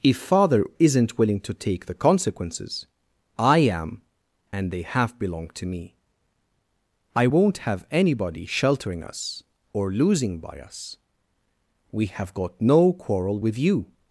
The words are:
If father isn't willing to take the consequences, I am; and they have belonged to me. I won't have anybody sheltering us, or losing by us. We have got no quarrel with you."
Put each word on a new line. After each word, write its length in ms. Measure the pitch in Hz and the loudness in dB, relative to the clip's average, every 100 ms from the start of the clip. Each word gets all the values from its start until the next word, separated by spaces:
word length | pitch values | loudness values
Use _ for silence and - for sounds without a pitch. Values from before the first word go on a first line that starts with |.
If 140 | 139 120 | 2 0
father 480 | - 190 196 117 - _ | 2 2 4 2 0 _
isn't 400 | 165 135 113 - | 4 4 0 2
willing 200 | 110 101 | 0 0
to 120 | - | -6
take 340 | 101 - 90 - | -6 -4 -4 -8
the 80 | |
consequences, 920 | 87 143 185 110 - 87 - - - - _ _ _ _ - | 0 2 2 0 -6 -10 -10 -12 -14 -16 _ _ _ _ 0
I 220 | 120 160 | 4 4
am; 420 | 131 85 80 - _ _ _ _ _ | 4 0 -8 -12 _ _ _ _ _
and 200 | 98 92 | -6 -4
they 100 | 90 | -4
have 360 | 85 131 120 - | -4 -2 -2 -4
belonged 360 | 98 85 82 - | -6 -6 -10 -10
to 100 | 92 | -8
me. 280 | 90 82 _ _ _ _ _ _ _ _ _ _ _ _ 117 | -8 -10 _ _ _ _ _ _ _ _ _ _ _ _ 2
I 120 | 123 | 4
won't 320 | 151 208 190 | 6 4 2
have 260 | - 98 - | -4 -6 -2
anybody 560 | 156 190 127 92 80 101 | 0 2 2 -4 -6 -8
sheltering 560 | - 131 139 104 85 | -2 0 0 -2 -8
us, 400 | - - - - _ _ _ | -10 -12 -12 -12 _ _ _
or 200 | 104 98 | -4 -2
losing 460 | 101 175 185 113 82 | 0 2 2 -2 -6
by 220 | - 71 | -10 -14
us. 380 | - - - - _ _ _ _ _ _ _ _ _ | -16 -16 -18 -18 _ _ _ _ _ _ _ _ _
We 160 | 104 107 | -4 -4
have 260 | - 95 | -4 -10
got 280 | - 90 _ | -6 -8 _
no 320 | 110 151 180 | 4 6 4
quarrel 460 | 180 - 95 92 104 | 0 -4 -2 -2 -2
with 180 | 110 110 | -2 0
you." 300 | 165 185 82 _ _ | 0 0 -4 _ _